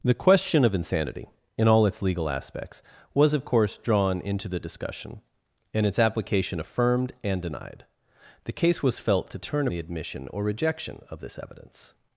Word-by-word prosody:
The 125 0 +4
question 190 -4 +5
of 115 - +3
insanity 80 -4 -3 0.3
in 110 - +5
all 110 -1 +7
its 100 - -1
legal 90 -4 -1
aspects 70 -2 -7 0.3
was 150 +1 +5
of 140 - -3
course 110 -4 +2
drawn 100 -5 +1
into 100 +2 -4
the 90 -1 -3
discussion, - - -9 0.5
and 110 -1 +2
its 105 +2 0
application 105 -5 +1
affirmed 125 +8 0
and 95 -3 -1
denied. 85 -4 -9 0.6
The - - -6
case 170 0 +2
was 130 -4 +1
felt 100 -4 0
to - - -9
turn 140 +11 -2
the 85 - -3
admission 80 -5 -7
or 105 - -4
rejection 160 +10 -3
of - - -13
this - - -12
evidence. - - -15
105 Hz, 175 wpm, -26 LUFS, 90-125 Hz, 0.6 s, all